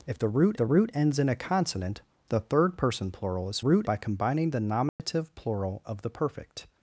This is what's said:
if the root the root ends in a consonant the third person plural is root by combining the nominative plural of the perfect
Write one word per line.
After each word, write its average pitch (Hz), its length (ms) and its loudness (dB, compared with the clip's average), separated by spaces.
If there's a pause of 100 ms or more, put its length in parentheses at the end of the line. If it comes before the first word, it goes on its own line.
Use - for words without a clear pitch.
if 120 100 -4
the 113 120 0
root 165 280 2
the 117 120 2
root 180 300 4
ends 147 240 2
in 143 100 2
a 127 80 2
consonant 98 640 -2 (260)
the 113 120 2
third 170 360 2
person 101 360 0
plural 92 360 -4
is 98 120 -6
root 185 280 4
by 107 120 0
combining 123 560 -2
the 123 80 -2
nominative 127 760 -2
plural 101 520 -4
of 107 160 -8
the - 80 -6
perfect - 580 -6 (140)